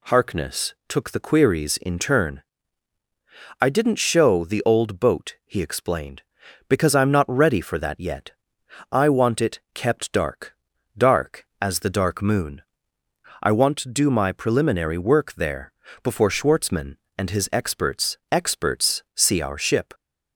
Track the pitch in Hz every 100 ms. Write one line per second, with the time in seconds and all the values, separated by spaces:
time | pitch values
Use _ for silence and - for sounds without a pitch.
0 | - 123 - 87 67 - - _ _ 147
1 | - 98 - 156 135 82 73 - 92 87
2 | - 135 80 71 _ _ _ _ _ _
3 | _ _ _ - - - 127 143 233 202
4 | - 170 143 90 85 107 - 113 113 95
5 | 123 85 - - _ 104 80 - - 82
6 | 71 65 _ _ - - _ 135 160 139
7 | 135 143 - 123 156 104 - 82 76 71
8 | 87 67 - _ _ _ _ - - 127
9 | 147 131 123 113 113 - _ - 120 -
10 | - 101 76 - - _ _ _ _ 101
11 | 127 101 67 - _ _ 101 90 101 101
12 | 92 - 101 107 78 71 _ _ _ _
13 | _ _ - - - 107 135 151 127 117
14 | 147 117 95 92 113 120 156 92 80 85
15 | 92 151 - - 80 67 - _ - -
16 | 127 - 104 - 143 156 - 85 69 67
17 | _ - 95 104 92 117 - - 76 -
18 | - - _ 165 175 - 76 67 - -
19 | _ - - 92 69 71 - 127 - -
20 | _ _ _